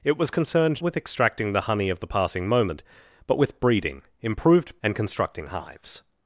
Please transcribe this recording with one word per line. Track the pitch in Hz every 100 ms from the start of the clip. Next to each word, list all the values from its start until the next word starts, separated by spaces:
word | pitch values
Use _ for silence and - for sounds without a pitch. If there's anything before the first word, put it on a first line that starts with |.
It | 143 156
was | 156
concerned | - 151 165 160 151
with | 170 160
extracting | - - 117 - 107
the | 101
honey | 101 107 95
of | 90
the | -
passing | 101 90 92 92
moment | 123 101 78 - - _ _ -
but | 131
with | 139 -
breeding | 123 107 78 69 _ _
improved | 113 104 165 175 - -
and | 107 104
constructing | 107 - 98 - 73
hives. | 87 76 69 - - _ _